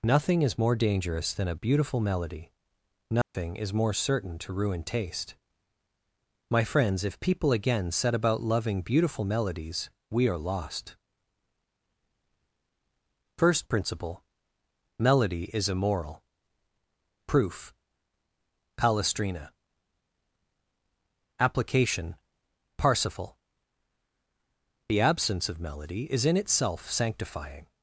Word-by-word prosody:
Nothing 150 +8 +4
is 140 -6 +1
more 115 +1 +3
dangerous 95 -7 0
than 100 - -3
a 85 - -3
beautiful 130 - +1
melody! 85 -6 -3 0.6
Nothing 95 -6 -2
is 105 -2 -5
more 110 0 +1
certain 105 - -1
to 95 - -8
ruin 95 -4 -2
taste! 100 -7 -4 1.1
My 115 -1 +4
friends, 110 -7 +2
if 100 - -4
people 180 -5 +1
again 110 -5 +1
set 120 +7 +2
about 110 -1 +2
loving 110 -3 0
beautiful 135 - +1
melodies, 90 -6 -3 0.2
we 120 +3 +3
are 85 - -2
lost!... 90 -1 -6 2.4
First 170 -2 +4
principle: 105 -6 -3 0.8
melody 115 -9 +3
is 105 -3 +1
immoral. 95 -5 -2 1.0
Proof: - - 0 1.0
"Palestrina". 105 -6 +1 1.9
Application: 95 -10 +2 0.6
"Parsifal." - - +1 1.5
The 105 -1 +2
absence 105 - +3
of 80 - -8
melody 80 - -7
is 135 -3 0
in 165 +4 +5
itself 195 -10 +1
sanctifying. 115 -2 -4
105 Hz, 95 wpm, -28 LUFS, 90-120 Hz, 2.4 s, in